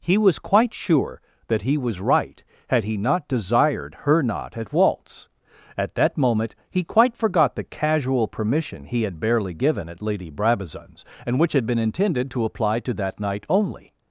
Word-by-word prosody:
He 180 +3 +3
was 200 -6 +4
quite 220 +4 +3
sure 160 -7 0 0.3
that 110 -2 0
he 135 +7 +1
was 120 -9 -3
right. - - +1 0.3
Had 120 -3 +3
he 110 +1 -3
not 145 - 0
desired 120 +4 +1
her 155 +2 +3
not 115 -1 -4
at 115 -2 -7
waltz? - - +1 0.5
At - - -3
that - - +2
moment 115 -5 +1
he 185 - -1
quite 230 +7 +4
forgot 175 - +2
the - - -4
casual 135 -6 0
permission 120 +11 -3
he 120 -1 -1
had 95 -7 -4
barely 110 -2 0
given 135 - 0
at 85 0 -13
Lady 105 -5 -4
Brabazon's, 100 -1 -3 0.2
and 125 +3 0
which 165 0 +2
had 135 -5 +2
been 115 +1 0
intended 130 - 0
to 120 -3 -1
apply 110 0 -1
to 125 - -3
that 95 -2 -4
night 100 0 -4
only. 195 +4 0
120 Hz, 185 wpm, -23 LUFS, 110-155 Hz, 0.5 s, was